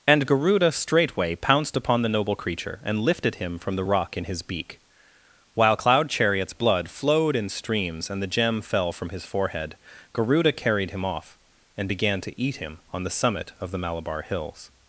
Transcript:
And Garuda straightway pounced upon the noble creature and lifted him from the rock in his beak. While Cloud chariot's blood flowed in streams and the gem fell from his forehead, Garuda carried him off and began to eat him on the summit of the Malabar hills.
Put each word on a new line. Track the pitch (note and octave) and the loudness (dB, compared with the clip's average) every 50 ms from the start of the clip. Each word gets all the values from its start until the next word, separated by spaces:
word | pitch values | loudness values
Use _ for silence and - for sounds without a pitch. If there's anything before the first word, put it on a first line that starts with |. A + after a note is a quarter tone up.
| _ | _
And | - D3+ D3+ C#3 | 6 6 6 6
Garuda | C3 C#3+ C3+ D3 F3+ G#3 G3 F3+ E3 | 4 4 4 4 4 4 4 4 2
straightway | - - - - D#3 E3 E3+ C#3 - - F2+ E2+ E2+ | 2 0 -2 2 2 2 2 2 0 -2 -2 -2 -2
pounced | - - - C3+ D3 D#3 - - | -2 4 4 4 4 4 0 -4
upon | C3 - - B2 A#2+ | -4 0 2 2 2
the | A#2 A2 | 2 2
noble | G#2+ G#2+ G2+ G2+ G2+ | 0 0 0 0 -2
creature | - - F#2 E2+ - - - F2 G2 - | -2 -2 -4 -4 -4 -6 -10 -10 -8 -4
and | G#2 G#2+ G#2+ | -4 -2 0
lifted | A2 D3+ F3 - - A#2 - | 2 0 0 0 -2 -4 -2
him | - F#2+ F2 F2 E2 | -2 -6 -6 -6 -6
from | - - F#2+ | -6 -4 -4
the | F#2+ | -2
rock | F#2+ F#2+ G2+ F#2+ E2+ - - | 0 2 2 2 2 -2 -6
in | F#2 F2 | -8 -6
his | G2+ F#2 E2+ | -6 -6 -8
beak. | - - F#2 D#2+ - - - _ _ _ _ _ _ _ _ _ _ _ _ _ _ _ _ | -6 -8 -8 -8 -8 -10 -14 _ _ _ _ _ _ _ _ _ _ _ _ _ _ _ _
While | A2+ A2 A2 | 4 6 6
Cloud | A2 - - A#2+ B2 C#3 D#3+ C#3+ | 4 4 4 4 4 4 4 0
chariot's | - - A#2+ G#2 G2 F#2+ F#2 - | 0 2 2 2 4 2 -2 -4
blood | - _ A#2 A#2 G2 F2+ F2 E2 | -4 _ 2 2 2 2 0 -4
flowed | - - - C#3+ D3+ D#3+ D#3+ D#3 C#3+ | -10 -2 0 2 2 2 2 2 0
in | A#2+ G#2 G2 | -2 -2 -4
streams | - - - - A2 G#2+ F#2+ E2+ D#2+ D#2+ - - | -8 -8 -4 -2 -2 -2 -2 -4 -6 -8 -8 -6
and | G2 G2 | -4 -4
the | G2 | -4
gem | F#2 - A#2+ A#2 A#2 A2+ A2 | -2 0 0 0 0 0 -2
fell | G2 - - G2+ F2+ F2 | -4 -2 0 0 0 0
from | E2+ - - F2 | -4 -6 -8 -8
his | G2 F2+ - | -8 -10 -10
forehead, | - - G2 F#2+ F#2 - E2+ D#2+ D#2+ - _ _ - - - - _ | -4 -2 -2 -2 0 -2 -6 -8 -8 -10 _ _ -20 -20 -20 -20 _
Garuda | - - A2+ A2+ C#3 E3 E3 D#3 | -4 -2 0 2 2 4 4 2
carried | C3 - - A#2 G#2+ G2+ F#2+ F2+ | 0 2 0 0 2 2 0 -2
him | F#2+ F#2+ F#2 | -4 -4 -4
off | F#2+ E2+ D#2 - - - _ _ _ _ _ _ _ _ - | -4 -4 -6 -8 -12 -20 _ _ _ _ _ _ _ _ -6
and | G2+ | -4
began | F#2+ G#2 F#2 A2 G#2 G2+ F#2 | -4 -2 0 0 0 0 0
to | - - - - | -4 -10 -6 -4
eat | B2 C#3 C3 | -4 -4 -4
him | - F2+ D2+ D#2 - _ _ | -6 -10 -12 -12 -16 _ _
on | - F#2 F2+ | -8 -6 -4
the | F2 | -4
summit | - - - B2 G#2 E2 - - - _ | -2 0 0 0 0 -2 -8 -10 -10 _
of | F#2+ F2 | -10 -8
the | F#2+ F2+ | -6 -6
Malabar | F2+ E2+ E2+ E2 D#2 D#2 D#2 D#2 - | -4 -4 -6 -6 -6 -6 -8 -8 -6
hills. | - G2 F2 D#2 D2+ - - - - _ _ _ | -6 -6 -6 -6 -8 -12 -16 -20 -20 _ _ _